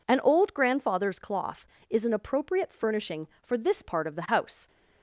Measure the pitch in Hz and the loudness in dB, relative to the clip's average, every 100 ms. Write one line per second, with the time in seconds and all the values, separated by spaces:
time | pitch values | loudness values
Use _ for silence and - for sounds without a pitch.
0 | - 262 - 320 415 - 254 269 240 185 | 2 4 6 4 4 2 2 2 0 0
1 | 202 180 - 196 - 160 - _ _ 220 | -2 -4 -6 -6 -6 -10 -20 _ _ 0
2 | 233 214 - 269 285 370 349 - 220 214 | 0 -2 -2 -4 0 -2 -2 -4 -2 -2
3 | - 156 156 _ _ 247 262 415 - 165 | -4 -10 -10 _ _ -2 0 -2 -2 -4
4 | 156 151 170 214 - - - _ _ _ | -2 -6 0 0 -2 -12 -16 _ _ _